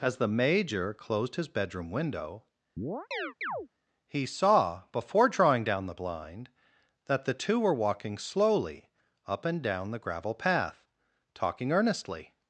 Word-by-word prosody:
As 130 -1 0
the 120 - +2
Major 115 - +2
closed 110 +4 -3
his 170 -2 -3
bedroom 90 -7 -4
window, 150 - -4 1.6
he 140 -2 -2
saw, 160 - +4
before 190 - +5
drawing 145 - +5
down 95 -4 0
the 90 - -9
blind, 85 +5 -9 0.6
that 135 -1 0
the 130 - +1
two 210 - 0
were 200 -7 +4
walking 105 -2 -2
slowly 210 0 +1 0.3
up 100 - -4
and 170 -2 -1
down 95 +3 -2
the 120 - -5
gravel 85 -5 -5
path, - - 0 0.5
talking 130 +5 -2
earnestly. 210 +4 0
125 Hz, 135 wpm, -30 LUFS, -, 1.6 s, before